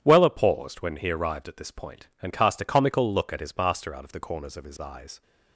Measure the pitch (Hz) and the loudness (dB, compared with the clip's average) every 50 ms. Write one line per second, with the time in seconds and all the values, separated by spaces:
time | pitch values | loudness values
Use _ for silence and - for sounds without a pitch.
0 | _ 147 156 180 180 151 - - 107 101 76 62 67 69 - - - 85 78 71 | _ 8 8 8 8 6 4 2 2 2 2 0 -6 -14 -12 -8 -8 -8 -6 -4
1 | - 90 82 80 82 82 76 73 - 85 - - - - _ - - 80 - - | -4 -4 -2 -2 -2 -4 -4 -6 -12 -16 -16 -14 -16 -16 _ -14 -14 -14 -14 -18
2 | - _ _ _ - 92 - - 110 104 - - - - - 143 139 139 - 143 | -20 _ _ _ -10 -10 0 2 2 2 2 0 -10 2 2 2 2 4 2 0
3 | 127 110 98 92 - - - - - - - - 92 90 87 - - 80 71 67 | 0 2 0 0 0 -2 -6 -10 -10 -10 -6 -2 0 0 0 -2 -8 -12 -12 -12
4 | 69 71 - 82 - - 87 78 71 71 - 73 69 73 71 76 78 69 67 64 | -14 -14 -14 -14 -10 -8 -8 -10 -10 -12 -14 -16 -16 -16 -14 -14 -14 -14 -14 -16
5 | 64 - - - _ _ _ _ _ _ _ | -18 -20 -20 -20 _ _ _ _ _ _ _